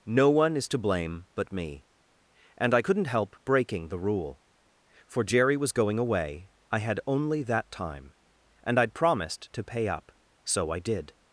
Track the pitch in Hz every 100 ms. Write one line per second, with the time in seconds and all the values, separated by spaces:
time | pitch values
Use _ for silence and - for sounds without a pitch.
0 | - 120 139 147 160 151 - 131 101 92
1 | 82 85 90 - 98 95 82 69 _ _
2 | _ _ _ _ _ - 120 120 120 196
3 | 160 117 101 - - 135 123 98 80 90
4 | 98 104 76 65 _ _ _ _ _ _
5 | _ 127 104 123 127 143 139 - 104 107
6 | 120 98 76 76 95 _ _ 110 110 101
7 | - 139 151 156 120 113 - - 85 71
8 | 69 _ _ _ _ _ - 123 117 -
9 | 165 131 80 - - - 101 117 107 80
10 | - _ _ _ - 104 80 85 92 101
11 | 76 _ _